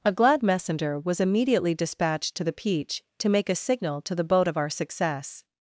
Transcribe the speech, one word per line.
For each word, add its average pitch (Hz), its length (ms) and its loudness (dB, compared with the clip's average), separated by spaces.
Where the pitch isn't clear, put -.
A 214 80 2
glad 254 300 4
messenger 160 580 0
was 175 200 -2
immediately 196 560 2
dispatched 160 600 -2
to - 80 -6
the 160 80 0
peach, - 520 -4
to - 100 0
make 202 200 2
a 180 80 0
signal 170 460 -2
to - 120 -6
the 170 80 0
boat 185 240 4
of 165 100 -2
our 151 140 -2
success. 151 720 -6